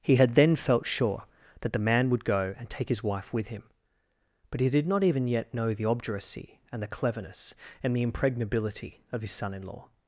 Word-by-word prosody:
He 135 - +5
had 125 -2 +6
then 155 +3 +8
felt 125 -5 +2
sure - - 0 0.4
that - - -4
the - - +1
man 115 +4 +4
would 120 -2 0
go 95 -1 0
and 120 -2 -13
take - - -5
his 120 -2 0
wife 100 -1 -4
with 110 -2 -2
him, 110 -3 -10 0.9
but - - -6
he 130 +1 +4
did 145 +4 +2
not 200 +1 +2
even 135 -9 +3
yet 115 -1 -2
know 115 -2 -1
the 110 +1 -5
obduracy 110 -4 -2
and - - -7
the - - -5
cleverness - - -4 0.3
and 125 -2 +1
the 120 - +1
impregnability 115 -3 -2
of 125 - -4
his 110 -3 -2
son 100 - -1
in 95 0 -11
law. 95 - -14
120 Hz, 215 wpm, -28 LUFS, 110-130 Hz, 0.9 s, then